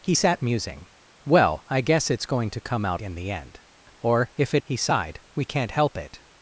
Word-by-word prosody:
He 180 -2 +1
sat 175 0 +4
musing. 120 -6 -3 0.4
"Well, - - +5
I 130 -1 +2
guess 160 +3 +3
it's 120 - -1
going 120 -6 -1
to 120 - -8
come 120 -5 -3
out 90 -2 -2
in 100 -5 -9
the 90 +4 -8
end. 80 -11 -9 0.4
Or, 120 +1 +2
if 145 0 0
it," 145 - +4
he 135 -5 -4
sighed, 115 - 0
"we 140 - -2
can't 135 -7 -2
help 150 -1 +1
it. - - -11
120 Hz, 215 wpm, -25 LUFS, 105-145 Hz, 0.4 s, Well